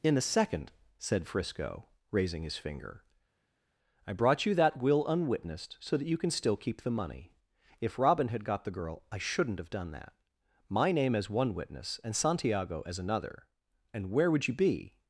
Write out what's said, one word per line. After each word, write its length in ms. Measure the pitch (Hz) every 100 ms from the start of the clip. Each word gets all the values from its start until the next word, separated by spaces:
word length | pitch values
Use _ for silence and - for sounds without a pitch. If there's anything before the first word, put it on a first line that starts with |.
"In 140 | 156 139
a 40 |
second," 500 | - 220 214 80 69 _ _ _
said 300 | - 101 82
Frisco 600 | 98 - - 71 - - _ _
raising 320 | 104 92 82
his 140 | 80 -
finger. 480 | 76 71 50 - _ _ _ _ _ _ _ _ _ _
"I 80 | -
brought 320 | 98 117 147
you 80 | 214
that 240 | 175 156 131
will 280 | 127 143 -
unwitnessed 720 | 165 156 110 85 78 - -
so 180 | - 147
that 100 | 160
you 100 | 165
can 120 | 175
still 280 | - 120 101
keep 240 | - 110
the 100 | 127
money. 440 | 113 85 62 87 _ _ _ _ _
If 180 | 113 -
Robin 320 | 135 165 123
had 140 | 117
got 220 | 104 101
the 60 | -
girl 320 | 92 82 82 _
I 60 | 101
shouldn't 420 | - - 143 98
have 100 | 87
done 220 | 101 87
that. 220 | 69 - _ _ _ _ _ _
My 240 | 98 160
name 240 | 165 131
as 140 | 110 98
one 260 | 104 131
witness 440 | 85 73 69 - -
and 120 | 113
Santiago 680 | 107 156 170 127 101 92 80
as 140 | - 90
another, 480 | 90 107 71 - _ _ _ _ _
and 180 | 113 95
where 180 | 117 175
would 200 | 156 139
you 40 |
be?" 440 | 120 190 82 50 _